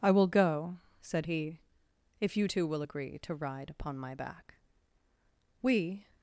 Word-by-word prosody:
"I 200 - +7
will 195 0 +9
go," 175 -2 +4 0.2
said 165 -2 -2
he, 160 -1 -2 0.6
"if 205 +1 0
you 205 -1 +4
two 185 -3 +2
will 155 -1 -2
agree 145 -2 -6
to 170 - -6
ride 140 0 -6
upon 145 -3 -8
my 130 0 -8
back." - - -11 1.1
"We 205 -6 +2
165 Hz, 155 wpm, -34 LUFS, 150-195 Hz, 1.1 s, will